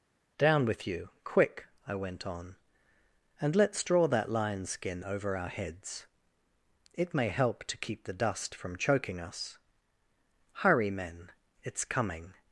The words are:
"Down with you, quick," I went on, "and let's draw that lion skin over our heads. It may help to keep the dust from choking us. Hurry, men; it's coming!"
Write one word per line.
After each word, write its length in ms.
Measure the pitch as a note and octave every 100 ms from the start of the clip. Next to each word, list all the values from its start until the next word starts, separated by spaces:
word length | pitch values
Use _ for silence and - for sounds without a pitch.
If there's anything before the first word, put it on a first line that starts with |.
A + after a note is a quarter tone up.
| _ _ _ -
"Down 280 | D3+ D3+ A#2+
with 200 | G2+ -
you, 260 | E2+ F2+ _
quick," 420 | - - D#3 - - _ -
I 80 | G2
went 300 | F#2+ F2+ G2
on, 320 | F2 F2 F#2 _ _ _ _ _ _ _ _
"and 160 | D3 F#3
let's 280 | G3+ -
draw 240 | - F3 D#3+
that 220 | A#2+ -
lion 360 | A2 G#2+ G2 F#2
skin 380 | - G2 F2+
over 340 | G2 G2+ G2+ F#2+
our 120 | F2+
heads. 580 | - F2 F2 - - - _ _ _ _ _ _ _ _
It 200 | - F3
may 160 | D3+ A2+
help 360 | F2+ B2 G2+
to 120 | - -
keep 280 | - G#2+
the 80 | -
dust 420 | F#2 A2+ F#2 -
from 220 | - F#2 F2+
choking 420 | - C#3 - F2+
us. 380 | E2+ - - - _ _ _ _ _ _ _ _ _
Hurry, 380 | - G3 C#3+ G#2
men; 400 | G2 F2 E2+ E2+ - _ _
it's 220 | - -
coming!" 480 | - - G#2+ E2 F2 - _